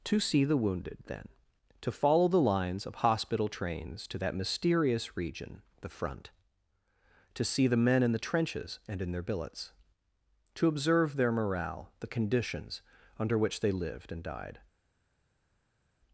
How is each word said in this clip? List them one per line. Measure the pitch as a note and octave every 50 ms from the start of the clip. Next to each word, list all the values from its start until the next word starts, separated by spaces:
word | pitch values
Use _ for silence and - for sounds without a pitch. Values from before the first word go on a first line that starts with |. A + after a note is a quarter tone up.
| _
To | - G#3 G#3+
see | - - - D3 C#3
the | C#3 D#3
wounded, | C3+ A2 G2+ F#2 F2 C#2+ - - - -
then; | - - G1+ - - - _ _ _ _ _ _ _ _ -
to | - B2
follow | - - - C#3+ D#3 E3+ F3+
the | F3 F3 F#3
lines | C#3 A2+ G2 F#2+ F2+ F2+ F2+ G2 -
of | - -
hospital | - - A#2 A2+ A2 - - A#2 A2 G#2+
trains | G#2+ - - G2 F2 E2 D#2 C#2+ - - - -
to | - -
that | F#2 F#2+ F#2 -
mysterious | F#2+ F#2 - - - - F3 E3+ E3+ D#3+ C3+ A#2 A2+ - - -
region, | - F2 D2+ - - - - - - - _ _ _
the | - -
front; | - - - D2 C2+ - - - _ _ _ _ _ _ _ _ _ _ _ _ _ _ _ _ _ _ _ _ _
to | - A#2
see | - - - C3
the | B2 A#2+
men | A#2 A#2 B2 B2+ B2+
in | B2+ A#2+
the | A#2 A2 -
trenches | - - E3 E3 D#3+ - - - - - - _
and | - G#2 F#2
in | F#2 F2
their | F2 F2
billets; | F2+ B2 G#2+ F2 D2 - _ - - - _ _ _ _ _ _ _ _ _ _ _ _ _ _ _ _ _
to | - E3
observe | E3 D#3 D3 C3+ D#3+ E3 E3 E3 D3+ C#3
their | C#3 B2+ A#2+
morale, | A#2 A2+ A2 G2+ F#2 F2 E2 E2 D#2+ - - - _ _
the | - -
conditions | - B2 A2 G2+ B2+ B2 A2 - - D#2 F2 G#2+ - - _ _ _ - - _ _ -
under | A2 A2 A#2+
which | A2 G#2+ G2 - -
they | - G#2
lived | F#2+ F#2 E2+ D#2 A1+ A#1+ - -
and | E2 E2 -
died. | D#2+ C#2 A1+ G1+ G1+ - - - _ _ _ _ _ _ _ _ _ _ _ _ _ _ _ _ _ _ _ _ _ _ _ _ _ _ _ _ _